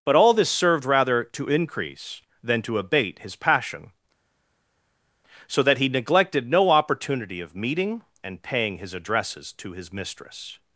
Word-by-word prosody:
But - - +3
all 235 +2 +8
this 225 - +2
served 170 -6 +2
rather 130 -3 +3
to 140 +4 -10
increase 145 - -4 0.2
than 115 -1 0
to 110 -2 -4
abate 95 -2 0
his - - -13
passion, - - -1 1.5
so - - 0
that 140 -1 +4
he 135 0 +1
neglected 145 +1 +1
no 185 +6 +4
opportunity 135 - 0
of 85 0 -15
meeting 185 - -3 0.2
and 95 -2 -12
paying 110 -8 -3
his 95 -1 -13
addresses 90 -3 -4
to 90 - -14
his 90 0 -14
mistress. 95 -2 -12
130 Hz, 150 wpm, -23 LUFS, 100-150 Hz, 1.5 s, all